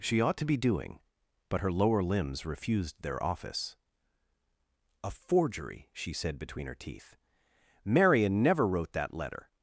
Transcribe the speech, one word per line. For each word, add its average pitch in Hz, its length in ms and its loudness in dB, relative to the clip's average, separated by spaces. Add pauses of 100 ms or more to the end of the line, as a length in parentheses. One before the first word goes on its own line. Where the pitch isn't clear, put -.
She 113 180 0
ought 127 180 2
to 156 80 -4
be 147 120 2
doing, 98 420 0 (480)
but 92 140 -2
her 92 140 0
lower 101 320 4
limbs 87 400 -2
refused 85 580 -4
their 69 180 -4
office. - 540 -6 (1300)
"A 101 80 -6
forgery," 98 840 -2
she - 200 -10
said 76 260 -6
between - 280 -10
her 62 80 -10
teeth. - 420 -16 (680)
"Marion 110 580 6
never 151 240 4
wrote 90 280 -2
that 73 200 -4
letter. - 360 -10 (140)